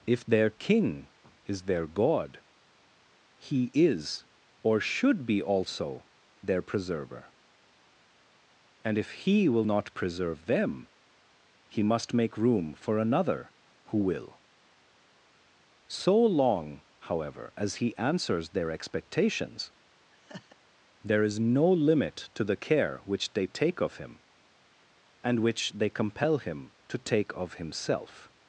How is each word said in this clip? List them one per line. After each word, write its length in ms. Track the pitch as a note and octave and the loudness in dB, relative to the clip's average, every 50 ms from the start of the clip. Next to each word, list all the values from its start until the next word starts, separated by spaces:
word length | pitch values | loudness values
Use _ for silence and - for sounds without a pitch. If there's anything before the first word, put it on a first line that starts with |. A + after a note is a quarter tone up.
| _ | _
If 180 | - A#2+ A#2+ - | 0 0 0 2
their 240 | - A#2 G#2+ A2 A2 | 2 4 4 4 2
king 600 | - _ - - G#3 A3+ F#3 A2 D2+ C#2+ - - _ _ _ - _ _ _ | 0 _ 0 2 4 4 4 0 -2 -4 -10 -18 _ _ _ -20 _ _ _
is 180 | - G2+ F#2 F2+ | -6 -6 -4 -2
their 220 | G2 F#2 E2+ E2 | -2 0 0 -2
god, 540 | D#2 D#2+ G2 A2 D3 E3 A#2 D#2 C2+ B1+ - _ _ _ _ _ _ _ _ _ _ _ _ _ _ _ _ _ _ _ | -2 0 0 2 2 2 0 -2 -6 -12 -20 _ _ _ _ _ _ _ _ _ _ _ _ _ _ _ _ _ _ _
he 340 | _ - - D3+ B2+ B2 A#2+ - | _ -8 -2 0 0 0 2 4
is 520 | C#3 E3+ E3 A2+ D#2+ D2 - - - - _ _ _ _ _ _ _ - | 4 4 4 4 0 -4 -8 -10 -12 -12 _ _ _ _ _ _ _ 0
or 160 | A2+ A2 G#2+ | 2 2 2
should 460 | - - - - - C4+ C4+ F3+ B2+ | 0 -2 -2 0 2 2 2 0 0
be 160 | A2+ G#2+ G2 | 0 0 0
also 640 | - F#2+ G2+ F#2+ F2+ - - - E2+ C#2+ C2 B1+ - _ _ _ _ _ _ _ | 2 2 0 0 0 -2 -6 -6 -6 -6 -6 -10 -14 _ _ _ _ _ _ _
their 220 | - G2 F#2 F2+ F2 | -4 -2 -2 -2 -2
preserver; 680 | - - G#2 F#2 F2+ E2+ D#2 C#2 B1 B1 A#1+ - - _ _ _ _ _ _ _ _ _ _ _ _ _ _ _ _ _ _ _ _ _ _ _ _ _ _ _ _ _ _ - | -2 -4 -4 -2 -2 -6 -6 -6 -10 -12 -16 -16 -20 _ _ _ _ _ _ _ _ _ _ _ _ _ _ _ _ _ _ _ _ _ _ _ _ _ _ _ _ _ _ -4
and 140 | A2+ G#2+ | 0 0
if 140 | G#2+ G2+ - - - - | 0 0 -2 -10 -4 0
he 220 | F#3+ G3+ G#3+ G3 | 2 4 4 4
will 180 | D3+ A#2 A2+ | 4 4 4
not 300 | A2 G#2+ G#2 G#2 - - _ | 2 4 2 0 0 -2 _
preserve 520 | - - F2+ E2+ F2+ F2+ E2+ D#2+ D2 E2 | -4 -4 -4 -2 -2 -4 -4 -4 -6 -2
them, 400 | - B2+ F#3+ G#3 D3 C2+ C2 A#1+ _ _ _ _ _ _ _ _ _ _ _ _ _ _ _ _ | -2 0 0 0 -2 -6 -8 -14 _ _ _ _ _ _ _ _ _ _ _ _ _ _ _ _
he 160 | _ - A2+ | _ -2 0
must 300 | G#2 G#2 A2+ A2+ - - | 2 2 2 0 -2 -2
make 240 | - A#2 A#2 A2 - | 0 0 0 0 0
room 380 | G#2+ A2 B2 A#2+ G2+ E2 D#2 C#2+ | 2 2 4 4 2 0 -4 -8
for 220 | - - - G#2+ | -8 -4 -2 0
another 540 | G#2+ A2 A2+ B2+ E3 F#3+ C#3 D#2+ C2 B1 - _ _ _ _ _ _ _ | 0 2 2 2 0 2 0 -2 -4 -6 -14 _ _ _ _ _ _ _
who 100 | - - | -2 0
will. 420 | G#2+ G2 F#2 E2 C2+ A1+ - - - _ _ _ _ _ _ _ _ _ _ _ _ _ _ _ _ _ _ _ _ _ _ _ _ _ _ _ _ _ _ | 2 2 2 0 -2 -6 -12 -18 -20 _ _ _ _ _ _ _ _ _ _ _ _ _ _ _ _ _ _ _ _ _ _ _ _ _ _ _ _ _ _
So 280 | - - - F3+ G3 | -12 0 2 4 6
long, 680 | A3+ A#3+ A3+ F#3 C#3+ C3+ B2 G#2+ F2 D#2 D2+ C#2+ C#2 _ _ _ _ | 6 6 4 4 4 4 4 2 0 -2 -8 -12 -14 _ _ _ _
however, 500 | - - F#2 E2 D2+ C#2+ C2 B1 A#1 - _ | -6 -4 -4 -2 -2 -6 -10 -12 -16 -16 _
as 200 | - G#2 G#2 - | -4 -4 -4 -2
he 200 | - A#2+ A#2 - | -2 -2 -2 -2
answers 540 | - A2 C3 E3 F3+ - - G2+ E2+ E2 - | -2 -2 -2 -2 -2 0 0 -2 -2 -2 -4
their 200 | - F#2+ E2+ D#2+ | -4 -2 -2 -2
expectations, 1000 | D#2+ D#2 - - - D#2+ - _ - D3+ G3 A3 - - - - A2+ A2+ - - _ _ _ _ _ _ _ _ _ _ _ _ - - _ _ - _ _ _ _ _ _ _ _ _ | -4 -6 -10 -8 -8 -8 -8 _ -2 0 0 0 0 -2 -6 -8 -8 -14 -14 -14 _ _ _ _ _ _ _ _ _ _ _ _ -18 -18 _ _ -20 _ _ _ _ _ _ _ _ _
there 220 | - G#2 G#2+ G#2+ G#2+ | -2 0 2 2 2
is 160 | G#2+ G#2 G#2+ | 2 0 0
no 280 | A2+ A#2 B2 C3+ D#3 F3+ | 0 2 4 4 4 4
limit 600 | F#3+ E3+ D3 D3+ E3 D3 F#2+ D#2+ - - - - _ | 4 4 4 4 4 4 2 0 -4 -10 -16 -14 _
to 100 | - A2 | -4 -2
the 140 | G2 G2 | -2 -2
care 460 | - - - D#3 D3 G#2+ D2+ C2+ C2 - | -4 0 0 2 2 2 0 -4 -8 -4
which 300 | G2 G2 F#2+ - - _ | -4 -4 -2 -4 -4 _
they 120 | G#2 F#2+ | -4 -4
take 340 | - - - D3 E3+ F3+ - | -4 -2 -2 -2 -2 0 -2
of 180 | - D2+ - - | -4 -4 -4 -10
him, 220 | D2 B1 A#1+ - _ _ _ _ _ _ _ _ _ _ _ _ _ _ _ _ _ _ _ _ | -14 -14 -16 -20 _ _ _ _ _ _ _ _ _ _ _ _ _ _ _ _ _ _ _ _
and 180 | - A#2+ A#2+ A2+ | -2 0 2 2
which 340 | A2 A#2 A2 - - - - | 2 2 0 0 -4 -6 -2
they 160 | G#2 G#2+ G2+ | -2 -2 -2
compel 480 | - - A2+ G#2 - - - D#3 D#3+ C3+ | 0 -2 -2 -2 -2 -2 0 0 0 0
him 340 | - F2+ D#2 C#2+ C2+ B1 _ _ _ - | -2 -6 -8 -8 -10 -14 _ _ _ -10
to 100 | - - | -10 -8
take 340 | - - B2+ G#2+ G2+ - - | -2 0 0 0 0 -2 -6
of 200 | - F2+ E2+ - | -8 -8 -8 -8
himself. 760 | - F2 D#2 D2 - - - C3 D2+ - - - - - - _ _ _ | -10 -10 -8 -8 -8 -4 -2 -4 -4 -4 -12 -18 -20 -20 -20 _ _ _